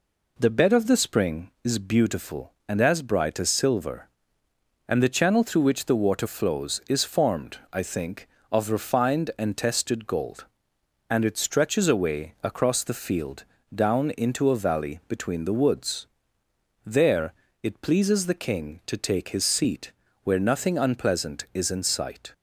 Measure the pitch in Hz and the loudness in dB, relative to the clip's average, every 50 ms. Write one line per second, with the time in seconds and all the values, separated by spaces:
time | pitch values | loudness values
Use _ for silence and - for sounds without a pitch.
0 | _ _ _ _ _ _ _ - 117 113 113 113 156 196 233 240 220 226 262 - | _ _ _ _ _ _ _ 2 2 2 4 4 4 6 4 4 4 4 2 2
1 | - - - 113 98 85 78 80 87 - _ _ _ 120 117 107 98 95 107 117 | 2 0 2 2 2 2 -2 -6 -10 -14 _ _ _ -2 -2 -2 -2 2 4 4
2 | 113 101 - 90 - - 85 69 65 - _ _ _ - 104 101 117 143 170 160 | 4 4 0 -4 -6 -8 -10 -10 -10 -12 _ _ _ -4 0 2 4 4 2 0
3 | 143 113 107 90 78 80 - - 90 - - - - 135 127 98 78 71 62 - | -2 0 0 2 2 0 -2 -2 -2 0 0 2 2 2 2 0 -2 -6 -10 -10
4 | - _ _ _ _ _ _ _ _ _ _ _ _ _ _ _ _ - 113 123 | -14 _ _ _ _ _ _ _ _ _ _ _ _ _ _ _ _ 0 2 2
5 | 127 127 - - 170 180 208 233 226 - - 165 143 135 139 - - - 135 110 | 2 2 2 2 2 4 4 2 2 2 2 4 4 4 2 0 0 0 0 2
6 | 104 98 95 - - - - - 110 92 76 69 71 71 - - - - 135 135 | 2 2 2 0 -4 -8 -4 -2 -2 0 0 -2 -4 -6 -8 -8 -4 -2 -2 -2
7 | - - - 175 156 123 92 78 65 57 - - - _ - 95 92 - - 98 | -2 -2 0 2 2 2 0 -2 -6 -12 -16 -18 -18 _ -6 -6 -6 -4 -6 -6
8 | 85 82 98 - - _ _ _ _ _ 110 110 107 104 110 101 - - - 127 | -6 -6 -8 -12 -16 _ _ _ _ _ 0 0 2 0 -2 -2 0 0 2 2
9 | 123 127 139 156 165 - - - 110 107 98 - - 117 117 - - - 120 113 | 2 2 2 0 -2 -4 -4 -4 -4 -4 -2 -2 -2 -2 -2 -2 -2 -2 -4 -4
10 | 110 - 95 80 67 58 - - - _ _ _ _ _ _ _ _ _ _ _ | -4 -4 -4 -4 -4 -6 -10 -18 -20 _ _ _ _ _ _ _ _ _ _ _
11 | _ _ 113 113 110 110 - - - - - 143 151 - - 220 196 170 127 98 | _ _ 0 2 2 0 -2 -2 -6 0 2 2 2 2 0 0 2 2 2 2
12 | 90 80 76 73 78 85 _ _ - - - - 131 127 127 - - - 120 - | 2 0 -2 -4 -6 -10 _ _ -6 -6 -2 0 0 0 0 0 -4 -6 -8 -8
13 | - - 98 85 76 67 69 - - _ _ _ _ _ 104 101 107 104 113 127 | -4 -2 -2 -2 -2 -6 -10 -14 -18 _ _ _ _ _ -2 0 2 2 2 2
14 | 143 151 - - 117 123 123 - 143 135 131 110 98 90 80 78 76 71 76 80 | 0 -2 -2 -2 -2 -2 0 2 2 2 2 2 0 0 0 0 -2 -6 -8 -10
15 | _ _ 113 - - - 87 82 82 90 104 120 143 143 87 - - - - - | _ _ -8 -6 -4 -4 -4 -2 -2 -2 0 2 2 2 2 0 -4 -8 -8 -8
16 | - _ _ _ _ _ _ _ _ _ _ _ _ _ _ _ _ 107 107 139 | -12 _ _ _ _ _ _ _ _ _ _ _ _ _ _ _ _ -2 2 4
17 | 165 156 104 85 78 80 _ _ _ _ _ _ - 113 - _ - - 156 196 | 4 4 4 2 0 -4 _ _ _ _ _ _ -6 -6 -6 _ 0 2 2 2
18 | 202 196 208 202 180 175 175 - - - 107 85 76 73 78 85 _ - 120 104 | 4 2 0 0 0 -2 -4 -4 -2 -4 -2 -2 -4 -8 -12 -14 _ -8 -6 -6
19 | - - 101 90 - - - 98 - - - - 165 120 85 - - - _ _ | -2 -2 -2 -2 -2 -4 -4 -2 0 0 0 0 0 0 -2 -4 -10 -20 _ _
20 | _ _ _ _ _ 101 95 92 98 110 135 - - 190 180 143 131 131 123 - | _ _ _ _ _ 0 0 2 2 2 0 0 0 -2 0 2 0 0 0 0
21 | - 110 90 85 - 78 71 - - _ _ 92 90 - 92 92 95 - - - | 0 0 0 0 -2 -6 -8 -12 -14 _ _ -4 -2 -2 -4 -2 -2 -4 -2 -2
22 | 69 64 - - - - - _ | -4 -8 -8 -14 -20 -20 -20 _